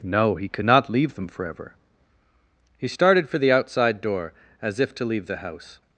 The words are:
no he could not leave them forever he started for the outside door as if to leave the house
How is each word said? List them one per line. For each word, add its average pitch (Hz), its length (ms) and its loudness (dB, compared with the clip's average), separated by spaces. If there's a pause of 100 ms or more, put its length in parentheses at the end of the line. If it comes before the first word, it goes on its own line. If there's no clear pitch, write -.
no 101 320 2
he 95 120 -8
could 104 180 -6
not 123 280 4
leave 131 240 0
them 95 120 -8
forever 82 480 -12 (1000)
he 131 100 -6
started 180 420 4
for 160 100 -2
the 135 140 4
outside 120 480 0
door 95 320 -4 (300)
as 107 160 -4
if 131 160 -2
to 127 100 -6
leave 110 220 -4
the 92 120 -6
house - 420 -14 (180)